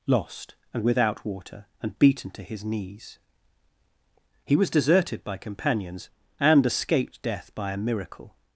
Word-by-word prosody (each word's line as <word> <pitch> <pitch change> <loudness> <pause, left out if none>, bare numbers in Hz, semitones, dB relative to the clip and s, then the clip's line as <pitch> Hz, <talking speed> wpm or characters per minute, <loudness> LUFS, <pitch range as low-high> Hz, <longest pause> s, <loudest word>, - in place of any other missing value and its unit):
Lost - - -1 0.2
and 115 - -3
without 120 -2 +2
water 100 0 -9
and 110 -1 -7
beaten 135 -8 +5
to 100 - -12
his 105 +2 -9
knees, 105 -1 -7 1.2
he 140 - +3
was 195 +4 +2
deserted 155 - +3
by 100 -2 -6
companions 100 - -4 0.3
and 145 -2 +7
escaped 125 - 0
death - - -5
by 100 -2 -5
a 95 - -5
miracle. 105 -2 -5
110 Hz, 140 wpm, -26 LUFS, 100-135 Hz, 1.2 s, and